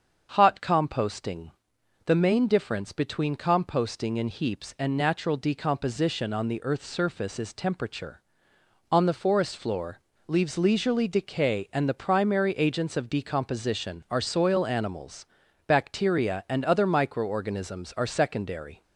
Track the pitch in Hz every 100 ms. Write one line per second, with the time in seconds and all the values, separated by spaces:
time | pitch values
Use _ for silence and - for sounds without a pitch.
0 | _ _ _ - 196 - - 165 156 -
1 | 104 - - 87 82 _ _ _ _ _
2 | - 165 180 220 240 208 - 104 101 -
3 | 143 - 151 143 175 175 175 139 117 -
4 | 113 113 117 - 143 98 - - 139 139
5 | 147 165 170 147 151 143 160 139 131 117
6 | 160 - 113 107 113 117 131 143 - -
7 | 175 - 98 - 110 - 185 185 113 -
8 | - - _ _ _ _ _ _ _ 170
9 | 180 160 190 202 175 - 117 98 85 87
10 | _ _ - 170 170 175 185 214 247 240
11 | 226 190 - - 139 104 98 139 139 131
12 | - 190 208 196 196 - 151 156 165 -
13 | 120 147 - 143 123 123 120 107 - 85
14 | - 123 - 170 180 190 127 120 104 85
15 | 69 - - _ _ _ - 143 - -
16 | 196 170 110 95 - 131 131 175 196 160
17 | 139 - 107 107 101 101 92 92 90 -
18 | 120 - 147 117 95 85 73 78 _